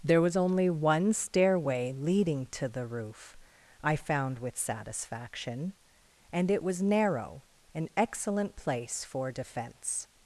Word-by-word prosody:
There 165 -1 +7
was 175 +1 +3
only 185 0 +4
one 160 +5 +4
stairway 165 - +3
leading 155 -2 +1
to 135 - -3
the 125 0 -6
roof, 115 -2 -10 0.5
I 150 +1 +4
found 135 -4 -1
with 125 -1 -7
satisfaction, 120 +8 -5 0.6
and 175 +2 +1
it 205 - +3
was 185 0 -1
narrow 200 -8 +2 0.3
an 160 -1 -4
excellent 205 -1 0
place 120 -1 -3
for 130 -1 -4
defense. 130 0 -5
160 Hz, 130 wpm, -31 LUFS, 130-185 Hz, 0.6 s, There